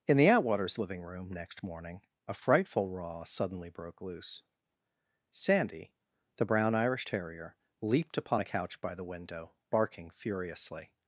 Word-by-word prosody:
In 150 -3 +7
the 145 +2 +10
Atwaters' 100 -2 +5
living 95 -4 -4
room 90 +1 -11
next 85 -3 -10
morning 85 +3 -10 0.3
a - - -4
frightful 95 - +4
row 85 -2 -8
suddenly 90 0 -4
broke 85 0 -13
loose. 90 -3 -7 0.9
Sandy, - - +2 0.4
the - - +3
brown 110 0 +4
Irish 125 +3 +2
terrier, 85 -5 -6 0.2
leaped 130 +9 +1
upon - - +1
a - - 0
couch - - -5
by 90 - -5
the 95 +1 -9
window, 85 -2 -10 0.2
barking 110 -7 +1
furiously. 90 -3 -6
90 Hz, 145 wpm, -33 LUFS, 85-110 Hz, 0.9 s, the